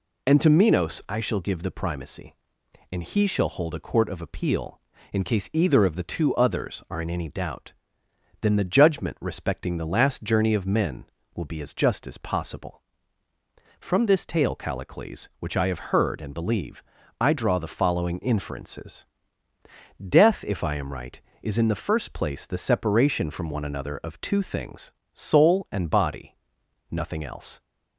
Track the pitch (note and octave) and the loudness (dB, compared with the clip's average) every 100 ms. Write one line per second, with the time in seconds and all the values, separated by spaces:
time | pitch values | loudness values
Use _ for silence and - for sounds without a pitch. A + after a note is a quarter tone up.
0 | _ _ - C#3+ D#3 D#3 A3 A#2+ E2 - | _ _ 4 6 8 6 6 4 2 -4
1 | - A2 - G#2 F2+ F2 F2+ - F2+ C#2+ | -4 -6 -2 -2 -2 -2 -4 -4 -4 -4
2 | C#2 - - _ _ _ _ _ _ F2+ | -6 -8 -10 _ _ _ _ _ _ -8
3 | E2 G#2 G#2 - D#2+ - E2 D#2+ - A#2 | -2 0 0 2 0 0 -6 -6 0 0
4 | A2+ E2+ D#2+ - E3 F2+ A#1+ - _ _ | 2 -2 -8 -4 -2 -2 -2 -14 _ _
5 | - G2 F#2 A2 - D#3 F3+ C#3 G2 D#2+ | -4 -4 0 0 0 2 4 6 4 0
6 | - - D3+ - A#2+ F2+ A1 - - - | -6 0 0 2 2 0 -6 -12 -10 -6
7 | E2 F2 D#2+ F#2 F2 C2 - _ _ _ | -4 -4 -4 -4 -6 -8 -14 _ _ _
8 | _ _ _ _ G#2+ G#2 F#2 C3 D#3 D3+ | _ _ _ _ 0 2 2 6 6 4
9 | F2+ - F#2 - - F#2 F2+ E2+ D#2+ G2 | -6 -6 -8 -4 -4 -2 -4 -4 0 2
10 | C3+ - - A2 A2 G#2+ F#2 G#2+ F2 A1+ | 2 0 0 2 2 0 0 0 0 -6
11 | - _ _ - D2+ D#2+ C#2+ - C3+ - | -16 _ _ -10 -8 -8 -8 0 0 0
12 | - - - F2+ D#2 - - _ _ _ | -10 -12 -4 -4 -4 -8 -12 _ _ _
13 | _ _ _ _ _ _ _ _ - F#3+ | _ _ _ _ _ _ _ _ -2 0
14 | A3 F#3+ - E3+ A#2 C#2 - B1+ C2+ - | 4 2 2 0 0 0 -4 -4 -6 -10
15 | G1+ - - _ E2+ G2 F#2 F#2 - F3+ | -8 -6 -8 _ -4 0 0 -2 0 2
16 | D#2+ G1+ D2+ D#2 F2 A2+ B1+ - _ _ | 2 -2 -8 -4 -2 -2 -2 -14 _ _
17 | _ _ B2 D#3 A2 F#2 D#2 - F#2 F2 | _ _ 0 2 2 0 -2 0 0 2
18 | F2 F2 B2 G#2+ - A#1+ G1+ - - - | -2 -2 0 0 0 -10 -8 -10 -10 -16
19 | _ _ _ _ _ _ - - - _ | _ _ _ _ _ _ -20 -20 -20 _
20 | F#2+ D#3 A3 G3 - G2+ D#2 D2 C#2 C2+ | 4 8 8 4 -4 -2 -2 -2 -4 -6
21 | B1 - _ _ - G#2 A2+ G2+ - A3 | -10 -14 _ _ -2 2 2 0 0 -2
22 | - - E2 C#2 - F2+ - B2 A2 G#2 | -2 -4 -4 -4 -4 -2 0 2 2 2
23 | C#3 - D#2+ - E2 D2 D2 C#2+ C#2 D2 | 2 0 -4 -4 -4 -4 -4 -4 -6 -6
24 | D#2 - - G3+ F#3+ E2+ A1 - - _ | -8 -8 -2 -2 -2 -6 -8 -12 -14 _
25 | _ - - D3+ D#3 F#3+ - G2+ E2+ G#2 | _ -6 4 6 6 4 -2 -4 0 2
26 | D#2+ - - _ _ _ _ _ _ E2+ | 0 -4 -16 _ _ _ _ _ _ -6
27 | D#2 E2 C#2+ G1+ - - _ _ _ | -4 -6 -6 -10 -12 -14 _ _ _